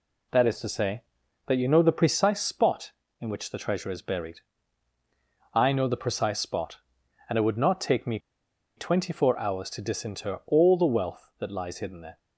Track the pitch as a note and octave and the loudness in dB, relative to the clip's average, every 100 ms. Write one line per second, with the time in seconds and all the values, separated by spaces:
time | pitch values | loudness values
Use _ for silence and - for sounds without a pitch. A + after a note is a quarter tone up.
0 | _ _ _ B2+ A#2+ G#2 A2 - G2+ G#2+ | _ _ _ 2 2 0 -6 -2 -2 -4
1 | _ _ _ _ - C3 B2+ D#3 E3 D#3+ | _ _ _ _ -2 0 4 6 6 4
2 | E3 - G3+ G3 - - G#3+ - - _ | 0 2 0 0 -6 0 0 0 -12 _
3 | _ _ A2+ G#2 - G#2+ - G2+ G2+ F2+ | _ _ -6 -6 -6 -8 -4 -4 -4 -8
4 | - F#2 E2 - _ _ _ _ _ _ | -4 -6 -6 -12 _ _ _ _ _ _
5 | _ _ _ _ _ A2+ C3 C3+ C3 A#2+ | _ _ _ _ _ 2 2 2 0 0
6 | B2 - G#2+ G#2 - F#2+ A2 - _ _ | -4 -2 -2 -2 -4 -4 -6 -10 _ _
7 | _ _ - A2+ G#2+ G#2+ D3 F#3 - B2+ | _ _ -4 0 0 2 0 0 0 0
8 | - A2 _ _ _ _ _ _ - F3+ | 0 -6 _ _ _ _ _ _ -2 0
9 | - - C3+ - G#2+ F#2+ F#2 - G#2+ G#2+ | 0 0 2 2 -2 -4 -6 -8 -6 -4
10 | A2 G2 G2+ F#2 - D3+ F3+ F3+ E3 A2+ | -6 -8 -8 -8 2 4 6 4 2 2
11 | F2 - - _ G#2 G2 F2+ F#2 G2 F2+ | -2 -8 -20 _ -8 -6 -8 -8 -10 -10
12 | D#2+ - _ | -16 -18 _